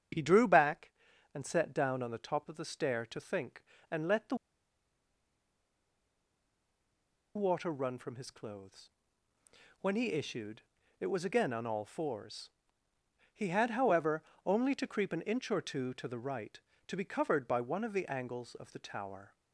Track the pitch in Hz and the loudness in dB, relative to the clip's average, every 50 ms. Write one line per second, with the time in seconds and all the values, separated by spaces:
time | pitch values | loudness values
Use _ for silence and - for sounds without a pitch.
0 | _ _ - 165 143 143 180 220 247 202 180 160 147 143 165 _ - - _ _ | _ _ -6 -4 4 8 8 8 8 10 8 8 8 6 0 _ -12 -20 _ _
1 | _ _ _ _ _ _ _ 151 135 - - 170 156 - 135 165 143 131 131 127 | _ _ _ _ _ _ _ -10 -8 0 2 2 2 2 2 2 2 2 2 -2
2 | 123 120 117 113 - - 151 147 _ - 160 160 160 - - _ 165 139 123 117 | -2 -4 -6 -8 -6 -2 -4 -4 _ -6 -12 -10 -10 -10 -4 _ 0 0 0 0
3 | 117 - - 151 - - - 185 131 110 _ - _ _ - - _ _ - 160 | -2 -6 -10 -12 -6 -2 -2 -2 -2 -4 _ -18 _ _ -20 -20 _ _ -4 -4
4 | 156 170 202 220 _ - 277 233 _ _ _ _ _ _ _ _ _ _ _ _ | 2 2 0 0 _ -4 -6 -6 _ _ _ _ _ _ _ _ _ _ _ _
5 | _ _ _ _ _ _ _ _ _ _ _ _ _ _ _ _ _ _ _ _ | _ _ _ _ _ _ _ _ _ _ _ _ _ _ _ _ _ _ _ _
6 | _ _ _ _ _ _ _ _ _ _ _ _ _ _ _ _ _ _ _ _ | _ _ _ _ _ _ _ _ _ _ _ _ _ _ _ _ _ _ _ _
7 | _ _ _ _ _ _ _ 208 202 185 175 165 - 180 156 127 135 127 127 120 | _ _ _ _ _ _ _ 2 4 4 2 2 0 -4 -2 -2 -2 -2 -2 -4
8 | - - 113 120 127 - _ - - 113 104 101 98 95 - - - - _ _ | -8 -10 -10 -10 -14 -14 _ -12 -12 -10 -10 -12 -14 -16 -20 -20 -20 -20 _ _
9 | _ _ _ _ _ _ _ _ _ - - - - - - _ - 190 196 226 | _ _ _ _ _ _ _ _ _ -20 -20 -20 -20 -20 -16 _ -2 0 0 0
10 | 247 214 - 151 - - - 123 107 104 110 - _ _ _ _ _ _ _ _ | 0 0 0 -2 -2 -4 -6 -6 -8 -8 -10 -14 _ _ _ _ _ _ _ _
11 | 180 185 190 180 165 - 156 240 220 143 120 113 117 117 110 107 104 - - - | -2 -2 -2 -2 -2 2 2 2 2 2 0 -2 -2 -2 -2 -2 -4 -6 -6 -4
12 | 160 147 120 101 104 107 - - - - _ _ _ _ _ _ _ _ _ _ | -2 -2 -2 -6 -8 -12 -14 -16 -16 -16 _ _ _ _ _ _ _ _ _ _
13 | _ _ _ _ _ _ _ - 220 175 165 208 240 240 220 247 269 226 175 165 | _ _ _ _ _ _ _ -6 -4 0 2 2 2 2 2 2 4 6 6 4
14 | 147 160 151 160 _ - - _ _ 175 190 226 254 277 277 - 269 - - 226 | 4 2 0 0 _ -14 -20 _ _ 2 4 4 4 2 2 0 -2 -2 0 -2
15 | 196 180 180 165 - 208 214 254 - - 226 165 - - - 143 127 127 127 - | 0 0 -2 -4 -2 -2 -2 -2 0 0 -2 -2 -2 -2 -4 -2 -2 -2 -4 -6
16 | - 127 123 117 113 139 135 120 104 - - - _ _ _ _ _ - - 175 | -8 -8 -8 -6 -6 -4 -4 -6 -6 -10 -14 -20 _ _ _ _ _ -8 -6 -6
17 | 196 - - 269 302 - 180 147 123 - 127 123 123 123 160 196 233 233 202 196 | -6 -4 -2 -2 2 2 2 2 2 2 0 0 2 0 -2 -2 -2 -2 -2 -2
18 | 175 - 139 131 123 120 123 123 120 - - - 131 - - - - - - 110 | -2 -2 -4 -4 -4 -4 -6 -8 -8 -10 -14 -16 -16 -14 -14 -14 -14 -8 -8 -8
19 | 101 98 98 95 98 98 _ _ _ _ | -6 -6 -10 -12 -14 -20 _ _ _ _